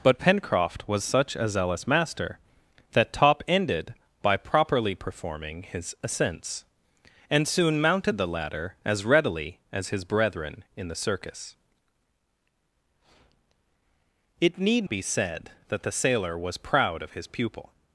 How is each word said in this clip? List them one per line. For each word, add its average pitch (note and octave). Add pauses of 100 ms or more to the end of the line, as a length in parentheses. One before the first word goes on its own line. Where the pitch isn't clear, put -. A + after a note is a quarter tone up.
But C3
Pencroft A2+
was G#2
such -
a A2+
zealous F#2
master, C#3+ (540)
that -
Top D3
ended D#3+ (280)
by G2+
properly A#2+
performing D#2
his -
ascents, - (640)
and D3
soon D#3+
mounted F#3+
the C3+
ladder E2
as G#2
readily G#2+ (120)
as G2
his G2
brethren F#2 (120)
in F#2+
the E2
circus. - (2750)
It E3+
need G#3+
be G2
said F2+ (180)
that G#2
the G#2
sailor G2
was F2
proud F#2+
of D#2
his F2
pupil. - (240)